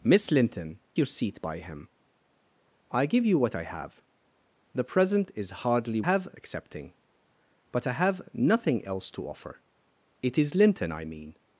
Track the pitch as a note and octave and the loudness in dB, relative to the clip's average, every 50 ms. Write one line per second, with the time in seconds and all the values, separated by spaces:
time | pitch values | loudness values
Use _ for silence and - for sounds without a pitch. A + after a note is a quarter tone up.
0 | - A2 E3+ G#3+ - - D#3+ C#3 A#2+ A#2 - F#2 E2 D#2+ E2+ - _ _ _ - | 6 6 6 6 6 4 4 4 4 2 0 -8 -10 -10 -12 -14 _ _ _ -2
1 | D3 - - - B2 G#2 - - - E2 D#2+ C#2+ C#2+ F2 D#2+ D2 D#2+ _ _ _ | -2 -2 -2 -4 -4 -4 -4 -6 -8 -8 -8 -8 -10 -12 -12 -14 -14 _ _ _
2 | _ _ _ _ _ _ _ _ _ _ _ _ _ _ _ _ _ _ - B2 | _ _ _ _ _ _ _ _ _ _ _ _ _ _ _ _ _ _ 0 0
3 | C#3 D3+ A#3 B3 A#3+ A3 F#3+ D3 B2 A2 - F2 E2 - - D#2+ D2 - _ - | 0 2 2 2 4 4 4 4 4 2 0 -4 -6 -6 -8 -10 -10 -12 _ -20
4 | _ _ _ _ _ _ _ _ _ _ _ _ _ _ _ B2+ B2 - - F#3+ | _ _ _ _ _ _ _ _ _ _ _ _ _ _ _ -4 -4 0 2 2
5 | F#3 F#3+ G3+ G3+ F#3+ - - - G2+ F#2 - - - B2 A#2+ A#2+ A#2 A#2+ A2 A2 | 2 4 2 0 0 -2 -4 -8 -8 -8 -8 -4 0 2 2 2 0 0 -2 0
6 | G2+ E3+ F#3 G3 F3+ - - - - - - G2+ _ _ - D#2 C#2+ - _ _ | 2 2 0 0 -2 -6 -16 -16 -14 -10 -10 -10 _ _ -14 -12 -12 -14 _ _
7 | _ _ _ _ _ _ _ _ _ _ _ _ _ _ - B2 - C3 B2 B2+ | _ _ _ _ _ _ _ _ _ _ _ _ _ _ -6 -4 -2 -2 -2 0
8 | F3+ G3 G3 F3+ - - - A#2+ A#2+ D#3 G#3+ A#3+ - D#3+ B2+ A2 - G2 F#2+ F#2+ | 0 0 -2 -4 -12 -12 -4 0 2 4 2 2 2 0 -2 -2 -2 -4 -6 -6
9 | - - - - - C#2+ D2 - - C2+ - - _ _ _ _ _ _ _ _ | -6 -10 -10 -8 -8 -8 -10 -12 -14 -16 -16 -16 _ _ _ _ _ _ _ _
10 | _ _ _ _ - B2+ B2+ D#3 D3 D3 D3+ F#3 G#3 G#3+ G3 - - E2 D#2 D#2+ | _ _ _ _ -4 0 2 2 0 2 4 4 4 4 4 2 -4 -4 -4 -6
11 | D#2+ D#2+ D#2+ D#2 D#2 D2+ D#2 _ _ _ _ | -8 -10 -10 -12 -14 -16 -18 _ _ _ _